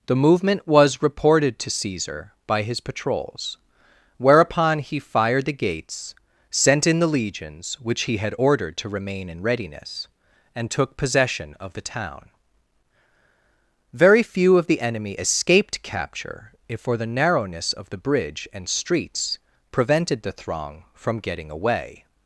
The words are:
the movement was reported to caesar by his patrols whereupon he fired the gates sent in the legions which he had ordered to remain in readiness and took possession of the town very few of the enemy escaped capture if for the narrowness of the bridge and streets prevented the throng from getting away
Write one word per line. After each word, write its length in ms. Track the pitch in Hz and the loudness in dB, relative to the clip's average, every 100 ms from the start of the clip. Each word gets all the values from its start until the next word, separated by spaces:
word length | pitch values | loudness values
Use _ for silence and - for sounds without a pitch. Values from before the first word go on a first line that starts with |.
| - | 0
the 80 | |
movement 520 | 127 147 175 190 202 - | 2 4 4 2 -2 4
was 340 | 147 143 127 | 6 6 2
reported 580 | - - 151 156 143 113 | -2 2 4 4 2 -4
to 100 | - | -8
caesar 640 | - 104 90 - 76 98 _ - | -6 -6 -8 -8 -10 -14 _ -4
by 160 | 107 | -2
his 160 | 107 120 | -2 -6
patrols 760 | - - 143 98 64 - - - _ _ _ _ _ _ | -8 -8 -4 -4 -6 -12 -14 -14 _ _ _ _ _ _
whereupon 640 | 127 151 170 - 160 156 | 6 6 6 2 2 0
he 200 | 139 147 | -4 -8
fired 460 | - 120 113 131 135 | -2 0 2 0 -2
the 60 | |
gates 640 | 143 104 82 - - - - _ _ _ | -4 -4 -4 -8 -14 -14 -18 _ _ _
sent 380 | - - 147 165 | 4 6 6 4
in 120 | 165 | 2
the 80 | 170 | 2
legions 680 | 147 107 - 78 76 - - | 0 -2 -6 -14 -14 -14 -8
which 240 | 117 120 | -4 -4
he 140 | - 110 | -2 -4
had 160 | 107 101 | -4 0
ordered 400 | 135 139 82 - | 2 2 -2 -8
to 120 | 104 | -8
remain 400 | 98 98 98 92 | -6 -6 -8 -10
in 120 | 85 | -6
readiness 680 | 107 123 90 71 - - - _ _ _ _ | -2 -2 -6 -14 -14 -14 -14 _ _ _ _
and 160 | 123 117 | -8 -6
took 260 | - 131 - | -2 -2 -2
possession 580 | 135 139 127 - 76 73 | -2 0 0 -4 -12 -14
of 140 | 95 | -12
the 80 | 104 | -12
town 480 | - 120 92 67 - _ _ _ _ _ _ _ _ _ _ _ _ _ _ _ _ | -12 -10 -10 -12 -20 _ _ _ _ _ _ _ _ _ _ _ _ _ _ _ _
very 300 | 123 175 220 | 4 6 6
few 340 | 220 185 185 185 | 4 2 6 6
of 100 | 165 | 4
the 140 | 160 | 0
enemy 320 | 120 113 104 | 0 -4 -6
escaped 720 | 95 90 - - 185 - - | -4 -2 -2 4 4 4 -10
capture 680 | - 92 - - - - 110 _ _ | -8 -8 -8 -10 -12 -14 -16 _ _
if 120 | - | -8
for 160 | - 113 | -4 -2
the 100 | 113 | -2
narrowness 680 | 120 165 165 98 85 - | 0 2 0 -2 -6 -6
of 160 | - 98 | -6 -10
the 80 | 98 | -8
bridge 500 | 135 139 78 76 - | -2 0 -2 -10 -12
and 160 | 98 90 | -12 -6
streets 680 | - - 170 85 - - - _ _ _ | -6 -2 -2 -2 -8 -6 -8 _ _ _
prevented 520 | - 120 156 170 123 | -2 2 2 0 -4
the 100 | 98 | -4
throng 520 | - - 82 73 78 _ | -8 -8 -8 -8 -14 _
from 260 | _ - 110 | _ -6 -4
getting 320 | 95 85 78 | -6 -8 -8
away 560 | 78 107 104 64 - _ _ | -4 -2 -2 -6 -18 _ _